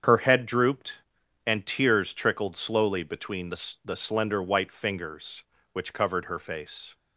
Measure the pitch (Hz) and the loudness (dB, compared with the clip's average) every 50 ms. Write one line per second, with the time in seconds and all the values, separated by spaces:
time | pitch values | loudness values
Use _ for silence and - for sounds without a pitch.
0 | - - 117 113 - 135 131 123 120 110 120 123 123 127 143 - _ - - - | 8 6 6 6 8 4 4 4 4 0 2 2 2 2 2 -2 _ -18 -18 -18
1 | _ _ _ _ _ _ _ _ _ 113 110 107 98 - - - 135 127 113 104 | _ _ _ _ _ _ _ _ _ -2 -2 -2 -2 -4 -2 2 4 4 4 4
2 | 90 - - - - 113 104 - 104 95 87 - - - 110 110 110 104 98 90 | 2 -2 -8 0 0 0 2 2 -4 -4 -4 -6 -6 0 2 2 2 2 0 -2
3 | 82 76 - - - - 104 92 87 85 85 - - - - _ _ - - - | -4 -6 -8 -10 -6 -6 -6 -6 -6 -6 -8 -8 -8 -10 -12 _ _ -8 -6 -6
4 | - - 107 110 110 107 104 101 92 90 98 98 95 - - - - 107 98 87 | -4 -2 0 0 0 2 0 -2 0 2 2 2 2 -2 -8 -6 -4 -4 -4 -4
5 | 85 78 78 78 - - - - _ _ _ _ _ _ _ 92 87 - - - | -8 -10 -12 -12 -14 -14 -14 -16 _ _ _ _ _ _ _ -6 -6 -6 -2 0
6 | 107 92 92 90 82 - 87 82 - - 87 92 90 - - - - - - _ | 0 0 0 -4 -4 -4 -8 -8 -6 -8 -8 -8 -8 -10 -12 -14 -14 -16 -18 _
7 | _ _ _ | _ _ _